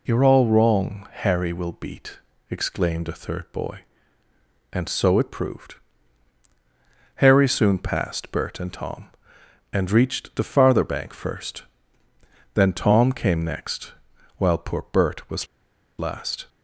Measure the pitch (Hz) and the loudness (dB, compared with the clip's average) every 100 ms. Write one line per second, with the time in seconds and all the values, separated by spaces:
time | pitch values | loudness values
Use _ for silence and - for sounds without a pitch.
0 | - 117 135 135 120 110 113 104 98 101 | 0 2 6 6 6 4 4 2 0 -8
1 | 98 - 107 90 87 87 87 85 - - | -14 -4 -2 0 -2 -4 -6 -6 -12 -12
2 | - - _ _ _ 92 - - 87 82 | -16 -20 _ _ _ -8 -8 -2 -2 0
3 | 85 - - 82 85 92 87 95 _ _ | -6 -8 -8 -8 -8 -8 -8 -10 _ _
4 | _ _ _ _ _ _ _ 92 82 - | _ _ _ _ _ _ _ -8 -6 0
5 | 95 98 - - - - - - _ _ | 2 2 -2 -6 -8 -8 -18 -20 _ _
6 | _ _ _ _ _ _ _ _ _ _ | _ _ _ _ _ _ _ _ _ _
7 | _ - 135 135 139 - 104 95 - 80 | _ 2 6 6 4 2 2 2 -2 -4
8 | - - - 87 - - 90 - 73 - | -6 -10 -6 -6 -6 -8 -10 -8 -10 -10
9 | 104 _ _ _ _ _ _ 101 92 110 | -16 _ _ _ _ _ _ -4 2 2
10 | 131 - - - 110 - 131 120 82 73 | 2 -2 -8 -6 -2 4 6 4 0 -4
11 | - - - 92 - - - _ _ _ | -6 -10 -8 -8 -12 -14 -20 _ _ _
12 | _ _ _ _ _ - 98 92 104 110 | _ _ _ _ _ 2 2 2 4 4
13 | 127 127 101 82 82 78 - - - - | 4 0 0 0 -2 -6 -10 -12 -14 -20
14 | _ _ _ _ 92 85 - 80 - 98 | _ _ _ _ 0 0 -4 -8 -2 0
15 | 82 - - 87 - _ _ _ _ - | 0 -2 -10 -10 -10 _ _ _ _ -8
16 | 82 85 - - - _ | -8 -6 -10 -12 -14 _